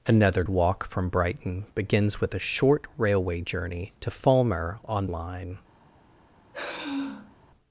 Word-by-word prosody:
Another 105 -6 +6
walk 90 0 +1
from 90 -2 -3
Brighton 90 +2 -2
begins 105 0 +1
with - - -1
a - - -2
short 140 +8 +3
railway 95 -5 +2
journey 90 +2 -5
to - - -5
Falmer 110 - +3
on 100 -3 -2
line. 90 +2 -8
95 Hz, 110 wpm, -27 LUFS, 90-105 Hz, -, Another